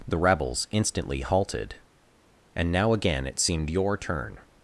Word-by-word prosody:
The - - -1
Rebels 85 -8 +2
instantly 95 -10 -1
halted, 95 +8 -1 0.8
and 85 0 0
now 100 +5 +3
again 90 -11 +1
it 70 - -5
seemed 80 -3 +2
your 95 +4 +1
turn. - - -6
90 Hz, 140 wpm, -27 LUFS, 75-100 Hz, 0.8 s, now